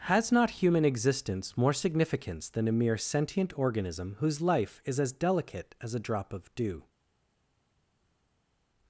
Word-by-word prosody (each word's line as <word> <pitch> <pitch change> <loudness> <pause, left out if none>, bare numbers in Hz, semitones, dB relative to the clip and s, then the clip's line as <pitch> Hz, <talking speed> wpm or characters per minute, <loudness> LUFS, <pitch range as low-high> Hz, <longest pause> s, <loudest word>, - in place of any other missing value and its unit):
Has 215 +6 +3
not 235 -3 +4
human 170 -3 +5
existence 120 -8 0
more 130 +4 +4
significance 155 - -1
than 115 0 -1
a - - +1
mere 115 0 +2
sentient 150 - -1
organism 100 - -2
whose 155 0 -1
life 175 -2 +1
is 135 0 -3
as 140 -3 +1
delicate 170 +5 -2
as 120 0 -7
a 125 - -2
drop 105 -2 -5
of 95 -3 -11
dew? 105 -10 -4
135 Hz, 140 wpm, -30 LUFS, 110-160 Hz, -, human